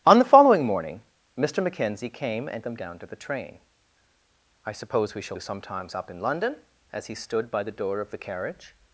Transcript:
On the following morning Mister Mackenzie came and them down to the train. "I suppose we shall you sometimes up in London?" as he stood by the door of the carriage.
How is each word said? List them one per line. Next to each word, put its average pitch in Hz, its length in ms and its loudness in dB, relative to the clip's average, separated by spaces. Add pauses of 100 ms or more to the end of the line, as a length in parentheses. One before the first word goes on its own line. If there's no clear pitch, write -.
On 196 140 10
the 247 80 6
following 254 400 8
morning 92 360 -4 (360)
Mister 151 240 0
Mackenzie 123 480 -4
came 120 380 -6
and 110 180 -10
them 120 140 -8
down 87 240 -12
to 98 80 -14
the 92 100 -14
train. - 440 -10 (1040)
"I 107 60 -8
suppose 104 420 -2
we 101 80 -10
shall 90 160 -12
you 90 80 -10
sometimes 95 560 -10
up 95 160 -10
in 87 80 -14
London?" 170 380 -4 (340)
as 104 140 -10
he 117 80 -12
stood - 380 -6
by 104 100 -4
the 104 160 -10
door 101 220 -4
of 104 100 -8
the - 80 -12
carriage. 104 560 -10 (200)